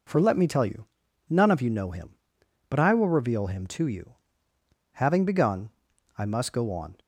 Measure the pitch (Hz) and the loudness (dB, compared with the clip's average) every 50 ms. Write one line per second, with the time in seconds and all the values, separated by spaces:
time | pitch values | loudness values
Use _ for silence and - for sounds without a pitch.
0 | _ - - 151 175 226 202 185 180 156 - 143 120 95 - - 110 _ _ _ | _ 0 0 2 2 4 4 2 0 2 2 0 0 0 -4 -10 -16 _ _ _
1 | _ _ _ _ _ _ 156 185 208 214 190 131 127 120 113 107 95 92 85 85 | _ _ _ _ _ _ 2 4 4 4 4 2 0 -2 -2 -2 -4 -6 -8 -10
2 | - - - _ _ _ _ _ _ _ _ _ _ _ 131 135 156 190 226 233 | -12 -14 -20 _ _ _ _ _ _ _ _ _ _ _ 0 2 2 4 4 2
3 | 214 180 165 151 120 123 117 107 101 95 92 95 92 90 - - 165 147 107 90 | 2 2 2 0 0 0 -2 -2 -2 -4 -4 -6 -8 -10 -4 -4 -4 -4 -4 -8
4 | - - - _ _ _ _ _ _ _ _ _ _ _ _ _ _ _ _ - | -10 -16 -20 _ _ _ _ _ _ _ _ _ _ _ _ _ _ _ _ 0
5 | 127 143 170 185 190 190 196 190 143 107 98 92 104 113 _ _ _ _ _ _ | 0 2 2 2 2 2 2 2 2 2 2 -2 -8 -12 _ _ _ _ _ _
6 | _ _ _ - 104 104 104 117 123 - - 123 120 110 92 85 78 80 92 _ | _ _ _ -6 -4 -2 -2 -2 -2 -2 -2 -4 -2 -2 -4 -6 -8 -12 -16 _
7 | _ | _